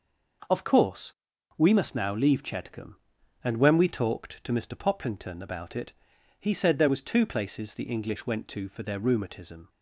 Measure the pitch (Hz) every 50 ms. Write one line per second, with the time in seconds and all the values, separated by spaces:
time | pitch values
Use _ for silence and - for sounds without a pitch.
0 | _ _ _ _ _ _ _ _ - _ 185 - - - - 247 131 95 - -
1 | - - _ _ _ _ _ _ _ _ _ - 151 185 220 208 165 - - 123
2 | 98 101 101 107 131 147 139 - - - 117 92 - - - - - - 92 _
3 | _ _ _ _ _ _ _ _ - 127 113 113 131 147 160 165 180 170 - -
4 | 123 110 113 - - - - - _ - 117 117 - - 113 - - 196 196 -
5 | - 131 104 98 - 92 87 87 95 92 90 85 87 - - 120 - - _ _
6 | _ _ _ _ _ _ _ _ - 208 202 - - 175 156 135 160 139 135 131
7 | _ - - 240 226 220 - 117 104 92 - - 107 107 - - 117 120 120 113
8 | 104 110 107 - - 123 113 107 110 - - 107 98 95 _ - 107 - 101 98
9 | 107 123 123 110 98 - - - 90 - 85 85 85 _ _ _